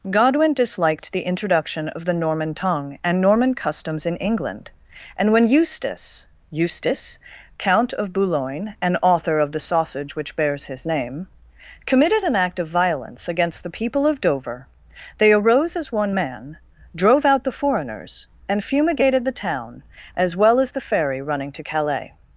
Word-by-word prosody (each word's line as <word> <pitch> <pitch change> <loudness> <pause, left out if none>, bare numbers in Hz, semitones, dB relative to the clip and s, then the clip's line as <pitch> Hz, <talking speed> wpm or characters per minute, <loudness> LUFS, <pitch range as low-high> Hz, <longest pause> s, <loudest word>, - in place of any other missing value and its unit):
Godwin 270 +9 +4
disliked 190 - 0
the 185 - -3
introduction 180 -4 -1
of 165 - -10
the 180 - 0
Norman 160 -2 -2
tongue 145 -7 -3
and 175 +1 +1
Norman 225 +7 +4
customs 155 -4 -3
in 170 +1 -2
England, 220 +3 -4 0.4
and 200 +3 +2
when 230 +1 +6
Eustace 315 - +1 0.2
Eustace, 165 +2 0 0.4
Count 240 +2 +2
of 205 - -4
Boulogne 180 +1 -2
and 180 -1 +1
author 170 -3 +3
of 150 -1 +1
the 155 - -4
sausage 155 -3 0
which 150 -2 -7
bears 145 -3 -1
his 135 +3 -8
name, 155 +2 -4 0.6
committed 320 +12 +3
an 330 -10 0
act 180 -1 0
of 175 -2 -3
violence 165 -6 -1
against 170 -1 -1
the 175 -1 -10
people 280 +6 0
of 305 -2 0
Dover, 130 - -2 0.5
they 215 0 +7
arose 245 - +3
as 315 -7 -5
one 210 -3 -1
man, 150 -4 -5 0.4
drove 235 - +4
out 275 -2 +5
the 265 -2 -5
foreigners, 285 -1 -4 0.2
and 200 0 -1
fumigated 275 -3 +2
the 265 - -1
town - - -6 0.3
as 180 -1 0
well 225 +5 +5
as 265 -1 +1
the 270 -1 -7
ferry 135 -4 -1
running 140 0 -4
to 155 - -10
Calais. 150 - -3
180 Hz, 160 wpm, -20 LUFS, 155-240 Hz, 0.6 s, they